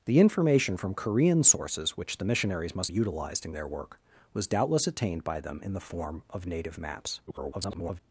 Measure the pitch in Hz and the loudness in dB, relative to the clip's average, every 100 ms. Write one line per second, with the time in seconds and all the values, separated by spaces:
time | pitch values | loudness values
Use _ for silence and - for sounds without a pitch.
0 | - 135 208 202 160 139 - 90 98 92 | 4 8 8 6 4 4 4 -2 -4 -4
1 | 113 110 170 165 143 - 76 - 80 - | 0 4 6 6 6 6 0 -4 -6 -6
2 | 85 - 95 117 104 87 82 92 87 92 | -8 -4 0 0 0 -2 -4 -4 -2 0
3 | 107 78 73 76 82 76 73 73 - - | 0 -2 -6 -6 -8 -8 -6 -8 -10 -16
4 | _ - _ - 98 104 135 156 175 - | _ -20 _ -6 0 2 4 2 2 -2
5 | 104 82 82 80 76 73 95 95 - 85 | -2 -2 -4 -4 -6 -8 -6 -6 -6 -8
6 | 80 80 - 101 90 82 80 78 78 - | -6 -8 -10 -10 -6 -6 -6 -8 -10 -8
7 | - - - - - 98 98 90 85 90 | -10 -10 -12 -10 -8 -6 -8 -6 -8 -8
8 | _ | _